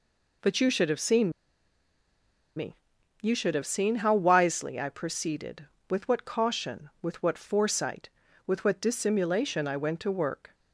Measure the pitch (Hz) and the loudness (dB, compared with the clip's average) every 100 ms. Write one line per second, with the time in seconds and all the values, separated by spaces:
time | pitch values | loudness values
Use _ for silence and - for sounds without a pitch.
0 | _ _ _ _ 196 - 262 - 160 147 | _ _ _ _ -2 2 2 2 0 0
1 | - 226 196 - _ _ _ _ _ _ | 2 2 2 -2 _ _ _ _ _ _
2 | _ _ _ _ _ - 123 - _ _ | _ _ _ _ _ -10 -10 -12 _ _
3 | _ _ 214 233 180 143 139 - 202 233 | _ _ -2 0 0 -2 -2 0 0 2
4 | 214 214 175 180 175 - 139 127 139 - | 2 4 6 6 6 0 -6 -6 -8 -6
5 | 165 - 165 151 - - 147 _ _ 190 | -8 -4 -4 -6 -8 -12 -20 _ _ -4
6 | - 240 - - 226 226 - 113 147 _ | 0 -2 0 -2 0 -2 -6 -10 -16 _
7 | 170 - 170 160 - 208 208 - 135 - | -8 -2 -2 -2 -2 0 0 0 -4 -6
8 | - _ _ _ - 185 208 190 220 233 | -18 _ _ _ -4 0 0 2 -2 0
9 | 208 208 170 185 269 165 143 139 151 165 | 0 0 2 0 0 -2 -2 -2 -2 -2
10 | 196 190 143 - - _ _ | -4 0 -2 -4 -14 _ _